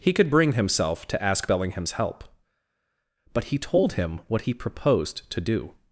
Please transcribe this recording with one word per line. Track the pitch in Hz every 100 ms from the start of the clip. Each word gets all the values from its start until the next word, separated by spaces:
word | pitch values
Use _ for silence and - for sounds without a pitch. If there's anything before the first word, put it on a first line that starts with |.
He | -
could | 185 170
bring | 151 156
himself | 117 98 - 82 82 -
to | -
ask | 101 95 -
Bellingham's | 92 92 92 85
help, | - 104 - - _ _ _ _ _ _ _ _ _ _
but | -
he | - 143
told | - 175 240
him | - 85 82 -
what | 113
he | -
proposed | 120 - - 151 107 76 - -
to | -
do. | 87 110 - - _